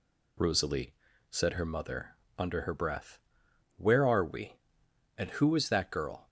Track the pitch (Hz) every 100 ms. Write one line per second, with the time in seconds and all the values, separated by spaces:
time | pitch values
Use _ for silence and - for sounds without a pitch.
0 | _ _ _ - 87 78 73 71 64 _
1 | _ _ _ - 85 92 82 80 76 64
2 | - _ _ - 90 85 - 78 82 73
3 | - - _ _ _ _ _ - 92 127
4 | 135 110 80 - 104 - _ _ _ _
5 | _ - 95 - 147 160 - 101 92 78
6 | 73 - _